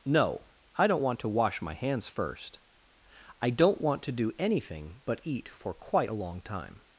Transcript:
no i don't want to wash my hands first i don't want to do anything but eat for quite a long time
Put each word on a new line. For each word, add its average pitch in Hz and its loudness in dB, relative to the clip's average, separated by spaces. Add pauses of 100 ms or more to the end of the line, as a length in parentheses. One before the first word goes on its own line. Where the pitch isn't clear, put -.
no 135 4 (340)
i 190 6
don't 175 4
want 127 0
to 113 -2
wash 107 2
my 80 -6
hands 131 -2
first - -6 (840)
i 123 2
don't 160 4
want 143 0
to - -4
do 113 0
anything 95 -4
but 117 -4
eat 135 -6
for - -8
quite - 0
a 113 -4
long 92 -6
time 90 -8 (160)